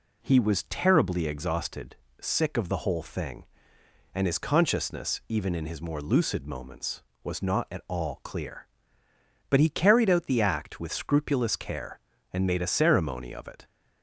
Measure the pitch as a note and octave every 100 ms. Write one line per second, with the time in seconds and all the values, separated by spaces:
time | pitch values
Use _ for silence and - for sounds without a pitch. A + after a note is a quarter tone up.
0 | _ _ - C3+ G#2+ G2+ - - F#3 F#3
1 | F#2+ F2 D#2 D2+ E2+ E2 - D2 B1 -
2 | _ _ - - D#3 - F2 F2+ G#2 E2+
3 | - - D2+ A1+ - _ _ _ _ _
4 | _ G2 F#2+ E2 - D3+ E3+ E2+ - C#2
5 | - - _ A2 F#2 E2+ D#2 D#2 E2 D2+
6 | D2 B2+ E3 D2+ C#2 C2 B1+ B1 - -
7 | _ _ - E2+ F#2+ G#2 - F#2 - F2+
8 | D#2+ - - F#2 C#2 - - _ _ _
9 | _ _ _ _ _ C3+ D#3 - F#3 A#3
10 | G#3+ F3 - B2 G#2 D2 - - E2 -
11 | - C#3+ - C3+ A#2 - - D2+ A#1+ -
12 | _ _ _ F#2+ F#2+ F2+ E2+ - D#3+ B2
13 | D2+ B1+ B1 A1+ A#1 - - _ _ _